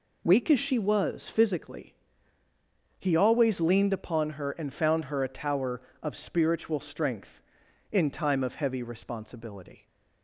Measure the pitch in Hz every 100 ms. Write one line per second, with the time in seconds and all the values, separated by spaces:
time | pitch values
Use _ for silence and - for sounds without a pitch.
0 | _ _ 165 220 240 285 - 247 196 214
1 | 156 110 - - 226 180 - - - _
2 | _ _ _ _ _ _ _ _ _ _
3 | 190 160 208 226 226 190 165 190 202 185
4 | - 160 151 143 143 135 147 - 156 160
5 | 139 143 131 - 147 143 127 123 - _
6 | 156 - - 175 160 165 - 151 - -
7 | 147 107 - - _ _ _ _ _ 202
8 | 151 - 151 135 131 - 143 127 120 113
9 | - 113 110 117 110 101 90 - _ _
10 | _ _